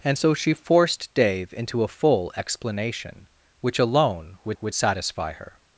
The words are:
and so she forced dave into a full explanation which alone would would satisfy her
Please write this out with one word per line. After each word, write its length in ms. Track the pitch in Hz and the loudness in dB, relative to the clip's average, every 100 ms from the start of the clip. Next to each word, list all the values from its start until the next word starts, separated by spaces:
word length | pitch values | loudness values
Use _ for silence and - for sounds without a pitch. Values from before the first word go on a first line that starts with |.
and 140 | 143 | 0
so 200 | 139 160 | 2 2
she 180 | 151 - | 2 0
forced 600 | 156 - 170 170 - - | -2 4 4 4 -2 -4
dave 380 | - 110 95 92 | 2 2 0 -6
into 300 | - 117 120 | -8 -4 -2
a 60 | 107 | -2
full 420 | - 156 113 90 - | 2 2 2 0 -8
explanation 880 | - - 117 101 113 - - - 107 _ _ _ | -8 -6 -6 -4 -6 -8 -14 -18 -20 _ _ _
which 180 | 123 - | -4 0
alone 580 | 120 135 147 87 80 98 | 2 4 2 -2 -12 -12
would 140 | 110 107 | -8 -6
would 140 | 107 | -6
satisfy 580 | - 110 95 - - 80 | 0 0 0 -6 -6 -8
her 220 | 78 - _ _ | -8 -16 _ _